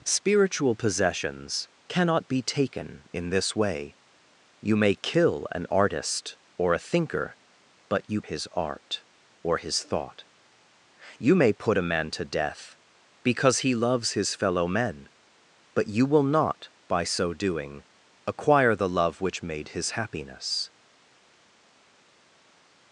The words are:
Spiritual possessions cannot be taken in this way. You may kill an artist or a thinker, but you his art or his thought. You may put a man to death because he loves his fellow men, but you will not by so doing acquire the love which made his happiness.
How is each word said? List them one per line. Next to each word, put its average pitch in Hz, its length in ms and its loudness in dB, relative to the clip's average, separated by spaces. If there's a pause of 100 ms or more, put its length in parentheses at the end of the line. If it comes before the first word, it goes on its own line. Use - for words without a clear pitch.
Spiritual 190 680 2
possessions 85 960 -2 (180)
cannot 170 400 0
be 131 140 -2
taken 76 600 -4 (100)
in 87 160 -4
this 92 260 0
way. 82 420 -2 (600)
You 107 160 2
may 104 200 4
kill 104 560 0
an 87 180 -4
artist 90 680 0 (180)
or 87 160 2
a 82 60 2
thinker, - 580 -4 (500)
but 98 220 -2
you 107 120 -2
his - 320 -8
art - 520 -6 (380)
or 82 160 0
his - 240 -6
thought. 71 420 -6 (920)
You 139 160 4
may 131 180 6
put 104 240 0
a 87 120 0
man 80 240 -2
to 87 120 -6
death - 540 -6 (440)
because 123 360 2
he 131 160 0
loves 117 380 0
his 101 220 -2
fellow 90 320 0
men, 90 440 -4 (640)
but - 120 2
you 110 200 2
will 143 180 4
not 139 460 0 (180)
by 87 160 0
so 87 300 -2
doing 76 500 -4 (420)
acquire 135 480 4
the 95 140 0
love 85 320 0
which 92 220 -4
made 78 260 -8
his - 220 -6
happiness. - 800 -8 (2250)